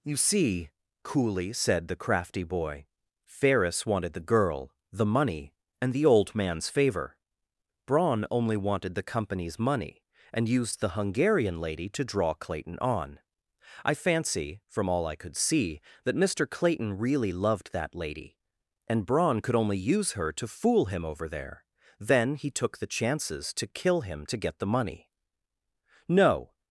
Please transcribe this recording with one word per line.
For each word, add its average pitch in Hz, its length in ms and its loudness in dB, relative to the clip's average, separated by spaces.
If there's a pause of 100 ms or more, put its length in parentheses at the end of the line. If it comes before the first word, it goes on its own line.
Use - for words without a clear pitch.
You 147 140 -2
see," 113 520 2 (340)
coolly 104 500 0
said 87 340 0
the 90 120 -6
crafty 92 440 0
boy, 80 440 -4 (360)
"Ferris 113 640 2
wanted 87 280 0
the 82 140 -10
girl, 85 460 2 (180)
the 107 140 0
money, 104 480 0 (280)
and 127 120 0
the 143 120 0
old 110 280 8
man's 90 360 -2
favor. 110 500 0 (640)
Braun 135 460 2
only 113 260 2
wanted 95 380 -2
the 98 80 -2
company's 92 560 -4
money, 117 420 -2 (320)
and 117 240 2
used 120 220 -2
the 90 160 -2
Hungarian 107 640 0
lady 82 300 -6
to 139 160 -4
draw 87 280 0
Clayton - 460 -8
on. 80 400 -2 (680)
I 151 80 2
fancy, 107 720 -2
from 98 240 -2
all 87 160 0
I 78 100 -6
could - 220 -12
see, 90 440 0 (220)
that 127 180 0
Mister 180 260 0
Clayton 113 500 -2
really 120 340 0
loved 92 400 0
that 80 220 -6
lady; 78 440 -8 (500)
and 113 180 0
Braun 139 340 2
could 117 160 0
only 104 220 2
use 156 360 0
her 80 180 -2
to - 240 -8
fool 220 300 4
him 92 200 -4
over 78 240 -6
there; 71 340 -10 (360)
then 123 360 2
he 143 140 -6
took - 300 -4
the - 140 -8
chances 113 600 -4
to - 240 -8
kill 180 240 2
him 78 240 -8
to 113 180 -6
get 82 140 -4
the 101 160 -2
money. 110 380 -4 (960)
No! 147 480 4 (140)